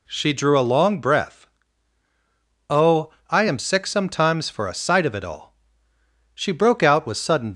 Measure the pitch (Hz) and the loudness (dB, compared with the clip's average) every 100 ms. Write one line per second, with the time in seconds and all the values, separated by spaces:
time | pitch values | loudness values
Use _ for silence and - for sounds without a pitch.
0 | _ - 151 135 143 143 120 131 190 196 | _ -4 -4 0 2 2 2 2 2 0
1 | 123 143 - - _ _ _ _ _ _ | 0 0 -2 -14 _ _ _ _ _ _
2 | _ _ _ _ _ _ - 147 165 160 | _ _ _ _ _ _ -2 2 4 2
3 | 156 _ _ 175 214 135 - 190 190 208 | -2 _ _ 0 0 -2 -2 -4 -2 -4
4 | 190 - 160 160 - - 98 - - 185 | -4 0 0 0 -6 -6 -6 -6 0 0
5 | 151 104 90 76 - _ _ _ _ _ | 0 -4 -8 -12 -16 _ _ _ _ _
6 | _ _ _ - - 156 214 226 156 151 | _ _ _ -8 -6 2 2 4 4 4
7 | 117 104 - 156 110 | 0 -6 -2 -2 -2